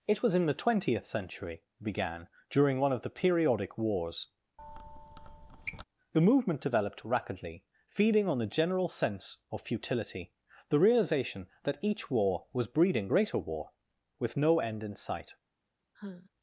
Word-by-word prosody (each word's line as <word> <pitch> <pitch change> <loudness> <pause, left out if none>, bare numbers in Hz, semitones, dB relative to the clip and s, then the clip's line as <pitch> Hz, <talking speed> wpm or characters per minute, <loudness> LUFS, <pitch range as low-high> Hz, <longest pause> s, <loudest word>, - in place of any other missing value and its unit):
"It 210 +2 +1
was 240 - +4
in 180 -2 +3
the 145 - +1
twentieth 180 - +1
century 85 -5 -6 0.2
began 85 +1 -4 0.2
during 140 -2 +4
one 140 0 +3
of 125 -4 -1
the - - -6
periodic 160 - +1
wars. 85 -7 -3 1.8
The 160 - +3
Movement 195 - +5
developed 105 -9 -1
rapidly, 95 -8 -4 0.2
feeding 215 -1 +3
on 155 -8 +1
the 115 - -1
general 170 - +1
sense 100 -10 0
of - - -7
futility, - - -4 0.4
the 145 - +4
realization 155 - +3 0.2
that 145 - -2
each 210 -6 -2
war 100 -7 +1
was 125 -3 -1
breeding 160 - +2
greater 205 - +2
war, 80 -1 -6 0.5
with - - -3
no 160 +3 +5
end 110 -5 -4
in 105 -1 -7
sight. - - -3
130 Hz, 140 wpm, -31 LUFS, -, 1.8 s, Movement